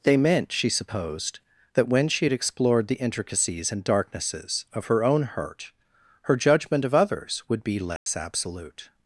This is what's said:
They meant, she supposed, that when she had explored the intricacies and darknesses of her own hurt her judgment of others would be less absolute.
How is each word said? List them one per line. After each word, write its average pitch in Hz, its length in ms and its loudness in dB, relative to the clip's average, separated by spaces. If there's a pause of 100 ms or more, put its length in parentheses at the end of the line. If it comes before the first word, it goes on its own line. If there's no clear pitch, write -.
They 139 140 6
meant, 143 340 2
she - 180 -2
supposed, - 680 -6 (340)
that 120 160 2
when 131 200 4
she - 180 0
had 139 80 2
explored 120 560 2
the 131 80 0
intricacies 104 760 -4
and 101 100 -4
darknesses - 880 -2
of 107 140 -6
her 113 180 2
own 147 180 2
hurt 80 500 -8 (500)
her 147 120 2
judgment 147 500 2
of 131 80 -2
others - 560 0
would 113 140 0
be 101 160 -2
less 87 380 -6
absolute. 85 720 -8 (160)